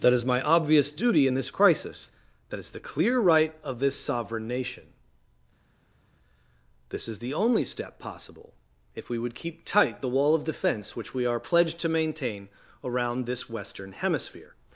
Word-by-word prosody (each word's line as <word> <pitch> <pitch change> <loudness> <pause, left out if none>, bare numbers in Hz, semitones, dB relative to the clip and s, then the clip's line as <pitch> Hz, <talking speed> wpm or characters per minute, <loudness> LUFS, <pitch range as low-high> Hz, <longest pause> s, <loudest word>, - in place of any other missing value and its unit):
That 125 - +6
is 120 -1 +3
my 125 0 +1
obvious 155 -1 +4
duty 150 - +3
in 130 - +1
this 135 0 +1
crisis. 195 -2 +3 0.4
That - - -7
is - - -2
the - - -11
clear 235 - 0
right 160 -5 +4
of 130 -4 -7
this 140 0 +4
sovereign 115 -1 0
nation. 125 +1 -4 2.1
This - - -2
is 110 -2 -6
the 125 +4 -5
only 225 +7 +2
step - - -3
possible, - - -8 0.4
if - - -11
we 120 - -2
would 120 +1 -4
keep 170 +4 -9
tight 120 - +2
the 130 - -3
wall 140 +5 +3
of 160 - -2
defense 110 -9 -2
which 115 - -6
we 125 -1 -2
are 120 -1 0
pledged 170 +5 +1
to 165 - 0
maintain 150 -11 -2 0.3
around 125 0 -2
this 125 +1 0
Western 100 -3 -6
Hemisphere. - - -1
130 Hz, 170 wpm, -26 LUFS, 120-160 Hz, 2.1 s, That